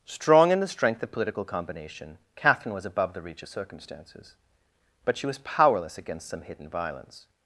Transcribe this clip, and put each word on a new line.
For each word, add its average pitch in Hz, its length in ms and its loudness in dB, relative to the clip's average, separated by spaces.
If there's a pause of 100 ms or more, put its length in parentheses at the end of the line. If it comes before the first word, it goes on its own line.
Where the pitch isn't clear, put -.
Strong 160 460 6
in 185 80 4
the 196 80 -2
strength 117 360 0
of 117 80 -12
political 107 340 -4
combination, 80 720 -10 (180)
Catherine 123 380 2
was 95 120 -6
above 92 280 -2
the 90 80 -10
reach 82 220 -14
of - 80 -16
circumstances; - 840 -14 (720)
but 120 120 0
she - 100 -6
was - 120 -6
powerless 107 600 2
against 82 300 -10
some 82 140 -10
hidden 80 260 -14
violence. 80 580 -8 (180)